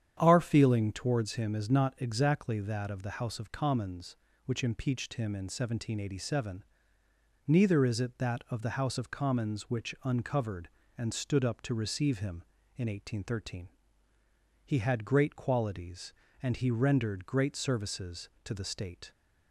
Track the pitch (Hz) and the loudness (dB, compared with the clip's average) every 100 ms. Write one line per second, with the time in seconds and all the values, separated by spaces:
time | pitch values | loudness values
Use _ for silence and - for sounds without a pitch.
0 | _ - 165 170 - 147 135 120 107 - | _ 2 8 8 8 8 8 6 2 0
1 | 123 120 107 - 110 107 104 135 135 - | 0 2 0 -4 -2 -2 2 4 4 -2
2 | 123 107 143 147 - 107 101 107 101 98 | -4 2 2 2 -2 -4 -2 -4 -4 -6
3 | 101 - 117 - 107 - 151 127 98 90 | -8 -6 -6 -6 -12 -2 0 0 -2 -8
4 | 87 - _ _ - 123 123 110 - 131 | -12 -20 _ _ -6 -2 0 0 -2 -2
5 | - - 110 101 95 - 117 113 - 107 | -4 -4 -4 -4 -6 -6 -4 -4 -4 -4
6 | 101 92 - 147 107 92 - _ _ _ | -4 -8 -4 -4 -4 -10 -16 _ _ _
7 | _ _ _ _ - 165 202 160 127 113 | _ _ _ _ 4 6 6 6 4 2
8 | 127 - 123 120 - 117 113 135 131 - | -4 -2 -2 -2 -6 -6 -4 -2 -2 -2
9 | 117 - 139 123 110 104 - 120 - - | -6 -4 0 0 0 -4 -4 -6 -6 -8
10 | 131 123 - 147 113 92 82 _ _ - | -2 -2 0 -2 -2 -8 -10 _ _ -6
11 | 117 - - 143 127 110 - 117 107 - | -6 -4 0 2 2 -2 -4 -4 -2 0
12 | 147 110 101 85 - _ _ - 117 101 | -2 0 -6 -8 -14 _ _ -6 -6 -6
13 | - 107 - 117 - 92 87 _ _ _ | -6 -8 -4 -6 -6 -14 -14 _ _ _
14 | _ _ _ _ _ _ _ 139 110 123 | _ _ _ _ _ _ _ -2 0 -2
15 | 104 139 147 - - 123 107 92 87 90 | 2 4 4 0 0 0 0 -4 -10 -12
16 | - _ _ _ 131 110 127 113 139 139 | -16 _ _ _ -4 0 0 2 4 2
17 | 110 95 92 131 139 - - 123 101 - | 2 -6 -2 0 0 -2 -2 -2 -4 -8
18 | 92 85 - _ - 101 95 - 95 87 | -8 -10 -16 _ -10 -8 -8 -8 -10 -12
19 | - _ _ _ _ | -20 _ _ _ _